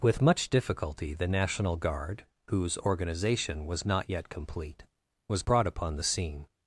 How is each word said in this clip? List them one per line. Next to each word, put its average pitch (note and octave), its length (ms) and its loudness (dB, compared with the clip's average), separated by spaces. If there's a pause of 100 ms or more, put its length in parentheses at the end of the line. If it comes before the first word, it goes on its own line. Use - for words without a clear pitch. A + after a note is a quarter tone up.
With A#2 180 4
much C#3 300 4
difficulty D#2 640 0
the E2+ 140 -2
National F#2+ 480 2
Guard, E2 500 -4 (220)
whose F2+ 320 0
organization F2 880 0
was E2+ 180 -4
not F#2+ 240 0
yet F2 200 -4
complete, D#2 560 -8 (420)
was G2 160 0
brought A#2+ 260 4
upon E2 300 -4
the - 80 -4
scene. D2 420 -2 (200)